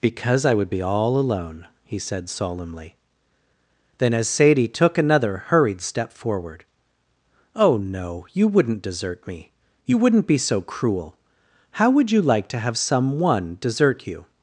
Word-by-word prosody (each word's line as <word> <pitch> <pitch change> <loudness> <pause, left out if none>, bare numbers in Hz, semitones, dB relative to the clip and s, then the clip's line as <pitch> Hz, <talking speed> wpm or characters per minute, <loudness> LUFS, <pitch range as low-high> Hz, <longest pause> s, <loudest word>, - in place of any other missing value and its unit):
"Because 125 +2 0
I - - +4
would 100 -4 -1
be 95 0 -4
all 105 +7 0
alone," 85 -10 -4 0.2
he - - -8
said 90 -3 -7
solemnly. 90 -4 -8 1.0
Then 120 -2 +1
as 115 -1 0
Sadie 140 +1 +5
took 170 +7 +1
another 150 - +2
hurried 145 - +2
step 115 +5 -5
forward: 90 -8 -7 0.9
"Oh, - - +4
no, 95 -3 -8
you 205 +4 +3
wouldn't 170 - +1
desert 90 -1 -8
me 85 -4 -13 0.4
you 245 - +4
wouldn't 230 -3 +4
be 155 - +4
so 100 -6 -1
cruel! 90 -3 -5 0.6
How 220 +3 +3
would 270 -3 +3
you 220 -1 +4
like 105 - +1
to 125 - -5
have 115 0 -4
some 130 +3 0
one 95 - 0
desert 125 +3 0
you?" - - -12
115 Hz, 160 wpm, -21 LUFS, 95-145 Hz, 1.0 s, Sadie